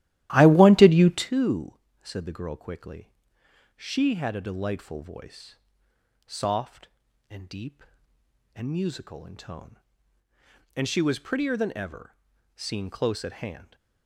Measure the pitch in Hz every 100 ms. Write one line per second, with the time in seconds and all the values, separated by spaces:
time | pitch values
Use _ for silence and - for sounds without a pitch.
0 | _ _ _ 131 156 156 196 202 196 165
1 | 175 - - 262 240 95 - _ _ _
2 | - 98 85 85 87 76 - 85 78 80
3 | - _ _ _ _ _ _ _ - -
4 | 277 196 131 104 95 92 101 101 - 78
5 | 80 80 - - - _ _ _ _ _
6 | _ _ _ - 104 104 127 - - _
7 | _ _ _ 101 92 98 123 143 - _
8 | _ _ _ _ _ - 123 165 190 131
9 | - 76 82 90 - 80 - 107 _ _
10 | _ _ _ _ _ _ _ - 135 185
11 | 151 131 - 262 285 240 214 - 92 -
12 | - _ _ _ _ - - 107 95 -
13 | 120 107 92 - 110 85 90 _ _ _